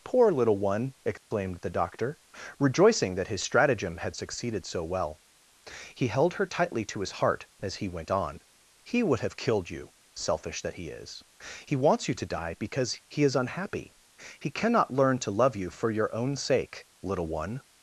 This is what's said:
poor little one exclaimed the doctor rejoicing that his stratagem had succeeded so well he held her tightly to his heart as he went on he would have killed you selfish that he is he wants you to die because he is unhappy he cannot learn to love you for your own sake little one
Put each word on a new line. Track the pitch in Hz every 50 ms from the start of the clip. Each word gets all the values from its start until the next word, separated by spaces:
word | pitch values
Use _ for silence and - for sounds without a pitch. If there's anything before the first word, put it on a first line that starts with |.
| _
poor | - - 247 240 214
little | 170 131 120 110 104
one | 98 101 98 98 107 123 135 - _ _
exclaimed | 113 104 - _ _ 117 104 95 92 90 87
the | - 95
doctor | 87 101 85 85 - - 113 131 165 _ _ _ - - - - -
rejoicing | _ 139 139 127 - 185 226 226 - 127 98 90
that | 92 90
his | - 110 92 -
stratagem | - - 117 139 143 123 98 104 90 85
had | 85 90 98 90
succeeded | - 98 - - - - 120 110 95 -
so | - - 92 82
well | 82 90 92 87 76 78 _ _ _ _ _ _ _ _ _ _ - - - - - -
he | - 139
held | 117 101 135 151 175 -
her | - 202
tightly | 175 - - 175 - - 113 104
to | - - 110
his | 95 - - -
heart | 139 117 78 - - _ _ _
as | - 98 -
he | - 107 98
went | 87 85 80 -
on | 98 98 90 71 73 82 _ _ _ _ _ _ _ _ _
he | - - 240 240
would | 180 127 104
have | - 98 -
killed | - - - 113 101 87 -
you | 85 69 65 - _ _ _ _ _
selfish | - - - 82 76 - 82 80 -
that | - 85 -
he | - 87
is | 73 60 58 - - - - - _ _ _ - - - - -
he | - 147
wants | 131 131 160 214 233 -
you | - 123
to | - 107
die | 90 90 80 85 85 85 _
because | 113 104 - 139 127 123 - - _ _
he | - 151 147
is | 139 127
unhappy | 139 127 127 - 170 190 - - 87 71 - _ _ _ _ _ - - - - -
he | - 151
cannot | - - - 226 240 214 - - 123
learn | 135 135 131 131 123
to | - 110
love | 101 101 123 135 113
you | 98 92 87
for | - - - 113
your | 107 107 107 - -
own | 110 120 135 143
sake | 131 - - 139 113 - - - - - _ _ _
little | - 92 95 90 85
one | 80 78 78 78 95 117 139 - _ _ _